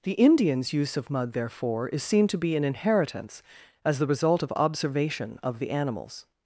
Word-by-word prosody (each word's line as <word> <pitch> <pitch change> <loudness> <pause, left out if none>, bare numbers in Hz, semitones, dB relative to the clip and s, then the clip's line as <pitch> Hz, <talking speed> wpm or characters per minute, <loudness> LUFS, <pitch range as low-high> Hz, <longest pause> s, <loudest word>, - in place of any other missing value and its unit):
The 190 - -2
Indian's 195 - +5
use 145 -1 -1
of 135 -5 -5
mud, 125 -4 -3
therefore, 115 0 -4
is 150 -3 -4
seen 210 -1 +4
to 200 - -2
be 170 -2 -1
an 150 - 0
inheritance 175 +4 -1 0.4
as 150 -3 +1
the 150 - +1
result 160 +4 +2
of 155 - -5
observation 155 0 -1
of 125 -3 -4
the - - -5
animals. 140 -6 -5
145 Hz, 185 wpm, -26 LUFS, 130-165 Hz, 0.4 s, Indian's